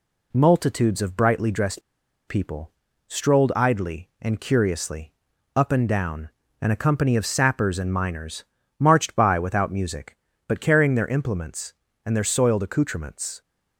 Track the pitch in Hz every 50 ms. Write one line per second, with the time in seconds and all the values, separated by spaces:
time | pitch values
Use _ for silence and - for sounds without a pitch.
0 | _ _ _ _ _ _ - 123 143 165 175 165 - 143 - - 120 113 95 -
1 | 104 92 92 - 117 113 117 - 104 113 98 110 104 95 - - _ _ _ _
2 | _ _ _ _ _ _ - 104 92 - 78 73 78 - _ _ _ _ _ _
3 | _ _ - - - 143 143 139 139 123 - 113 123 127 123 98 95 85 82 80
4 | 90 _ _ _ - 113 110 104 - - 135 123 107 95 85 85 - - 78 78
5 | 78 - _ _ _ _ _ _ _ _ _ 135 139 _ 147 127 120 104 107 101
6 | 92 82 78 80 80 - _ _ _ _ _ _ - 110 107 - - 156 151 135
7 | 147 131 120 113 101 - - - 135 131 127 - 107 98 87 92 92 92 95 92
8 | 92 92 85 80 80 80 - - _ _ _ _ _ _ _ _ 135 156 160 156
9 | - - _ - 113 101 90 85 87 92 90 101 98 - 92 98 95 85 - 73
10 | 69 - _ _ _ _ _ _ _ - 113 - - 160 156 156 151 143 131 117
11 | 104 - 123 143 139 127 104 85 82 71 - - - - _ _ _ _ _ _
12 | _ 110 113 110 104 - - - 127 120 110 101 98 - - 147 147 - - 85
13 | 76 69 - - - - - - _ _ _ _ _ _ _